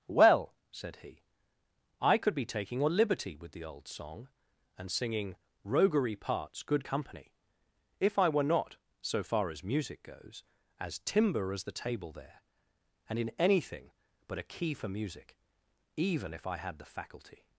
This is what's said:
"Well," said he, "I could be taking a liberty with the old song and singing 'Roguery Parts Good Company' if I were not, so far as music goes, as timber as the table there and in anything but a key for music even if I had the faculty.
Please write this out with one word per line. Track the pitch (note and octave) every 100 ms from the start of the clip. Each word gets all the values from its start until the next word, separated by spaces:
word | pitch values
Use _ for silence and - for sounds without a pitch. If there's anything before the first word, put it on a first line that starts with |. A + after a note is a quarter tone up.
| -
"Well," | A2 A3 C#3 E2 _ _
said | - F2 -
he, | D2 - _ _ _ _ _ _ _ _
"I | C3+ A3+
could | A3
be | D3
taking | A#2 A2+ G#2 B2
a | D3
liberty | F3+ G#3+ F#3 G2+
with | D2+ E2+
the | E2+
old | D#2+ D2 -
song | - D#2 E2 C3 _ _ _ _ -
and | F#2+
singing | - A#2+ A2 G2+ F#2+ _ _
'Roguery | G2+ C3+ F#3+ D3+ B2
Parts | G#2 - G#2+ D2+ -
Good | - D3
Company' | C#3 C#3 C#3 D2+ - _ _ _ _ _ _ _
if | G3 -
I | F3
were | D3
not, | C#3+ E3 - - _ _
so | - A2
far | F#2 A2 F#2
as | D#2
music | F2 C#3+ C#3 -
goes, | - C#2 - - _ _ _ _
as | F2+ -
timber | - G3+ A3+ B2 F#2+
as | G2
the | -
table | - B2 A#2 E2+
there | D2+ C#2 - _ _ _ _ _ _ _
and | A2+
in | A2+ -
anything | F#3 F#3+ - C#2 - _ _ _ -
but | F2+
a |
key | - - E3+
for | C#3+ G2+
music | G2+ G#2 C2+ - _ _ _ _ _ _ -
even | F#3+ D#3+ F2+
if | D#2+ F#2
I | E2+
had | F2+ D2+
the | -
faculty. | - - - - - _